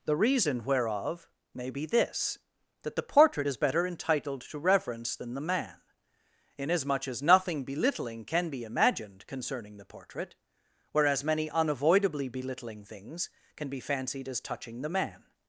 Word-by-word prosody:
The 150 - +2
reason 165 - +3
whereof 130 +4 -1 0.2
may 125 0 -6
be 140 +3 -4
this: 235 +8 +1 0.4
that - - -6
the - - -1
portrait 290 - +6
is 140 -3 -1
better 155 +4 +2
entitled 155 -6 -1
to 150 - -9
reverence 145 -9 +1
than 120 -1 -8
the 135 - -5
man; 150 - -3 0.8
inasmuch 140 -2 0
as 125 0 -4
nothing 175 -3 +5
belittling 135 - -1
can 165 - 0
be 130 -5 -6
imagined 105 -3 +1
concerning 125 -5 -6
the 100 -1 -16
portrait, - - -10 0.5
whereas 145 -2 +3
many 155 0 0
unavoidably 155 0 +3
belittling 125 -4 -7
things 110 - -7 0.3
can 150 -2 -6
be 135 -1 -5
fancied 135 0 -3
as 130 -3 -3
touching 120 +1 -8
the 150 - -3
man. 190 +3 -3
140 Hz, 150 wpm, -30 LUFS, 125-160 Hz, 0.8 s, portrait